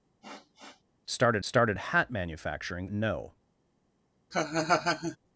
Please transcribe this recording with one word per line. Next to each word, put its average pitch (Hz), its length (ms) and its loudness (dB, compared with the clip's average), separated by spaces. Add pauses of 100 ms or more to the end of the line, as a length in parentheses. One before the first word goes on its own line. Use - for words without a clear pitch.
(1040)
started 117 380 2
started 110 380 2
hat - 340 0
manufacturing 90 800 -6
No. 101 440 -2 (2000)